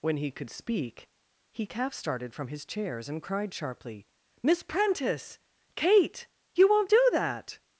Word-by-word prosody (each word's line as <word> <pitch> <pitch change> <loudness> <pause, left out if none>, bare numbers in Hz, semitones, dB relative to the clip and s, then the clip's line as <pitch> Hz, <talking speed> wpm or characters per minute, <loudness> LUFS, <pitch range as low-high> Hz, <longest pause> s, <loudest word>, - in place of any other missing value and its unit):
When 155 0 0
he 145 -1 -3
could 135 -1 -10
speak 155 - -6 0.4
he 220 - -5
calf 250 +6 -4
started 125 -1 -5
from 145 -3 -7
his 150 +1 -9
chairs 180 - -5
and 155 +2 -6
cried 195 +2 -4
sharply: 120 -7 -8 0.4
"Miss 335 +7 +3
Prentice! 380 -5 -1 0.4
Kate! 390 +2 +4 0.3
You 380 +2 +9
won't 420 -2 +4
do - - +7
that!" - - -2
200 Hz, 155 wpm, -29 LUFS, -, 0.4 s, You